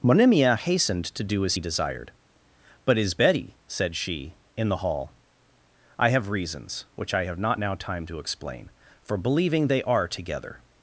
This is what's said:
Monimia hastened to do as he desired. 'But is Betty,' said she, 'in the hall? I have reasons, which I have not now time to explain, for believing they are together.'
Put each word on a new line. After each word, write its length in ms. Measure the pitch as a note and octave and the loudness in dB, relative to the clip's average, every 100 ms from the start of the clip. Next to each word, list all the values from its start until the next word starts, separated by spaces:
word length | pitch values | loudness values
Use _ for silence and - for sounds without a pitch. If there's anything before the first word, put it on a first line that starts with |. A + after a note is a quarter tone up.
Monimia 540 | A#2+ D#3+ B3+ F#3 C3 | 6 6 8 6 6
hastened 500 | A2+ E3+ F3+ - F#2 | 4 0 0 0 -2
to 180 | E2+ - | -4 -8
do 220 | G2+ G#2 | -2 0
as 100 | F#2+ | 0
he 100 | F2+ | -2
desired. 520 | E2 D#2+ D2+ B1+ A#1 _ _ _ _ _ _ _ | -4 -4 -4 -6 -12 _ _ _ _ _ _ _
'But 140 | - A2 | 0 2
is 160 | G2+ | 2
Betty,' 420 | - C#3 D#3 G2+ _ _ | 4 4 4 -4 _ _
said 300 | - F2+ E2+ | -2 -2 -2
she, 380 | - D#2+ C#2+ - _ - | -6 -6 -8 -16 _ -4
'in 120 | A2 | -2
the 100 | F2 | 0
hall? 340 | F#2 D2 C2+ _ _ _ _ _ _ _ _ - | -2 -2 -6 _ _ _ _ _ _ _ _ 0
I 120 | A#2 | 2
have 180 | B2+ G2+ | 2 0
reasons, 560 | G#2 E2+ D2+ G#1 - - - | -4 -4 -8 -12 -14 -14 -10
which 180 | F#2+ | -4
I 100 | G2 | -2
have 140 | F2+ F2 | -2 -4
not 220 | G#2+ G#2+ | -2 0
now 180 | G#2 F#2+ | -2 -4
time 300 | - F2+ D#2+ | -6 -6 -6
to 120 | D#2+ | -8
explain, 540 | C#2+ - D2 B1 - _ - _ | -8 -8 -10 -10 -16 _ -20 _
for 120 | - G#2 | -6 -4
believing 520 | A2+ C#3+ F3+ D#3 C#3+ | 0 2 2 2 2
they 160 | C3 | 0
are 240 | - A#2 F#2 | 2 0 0
together.' 560 | - E2+ C#2+ G1+ - _ _ | -6 -6 -8 -8 -16 _ _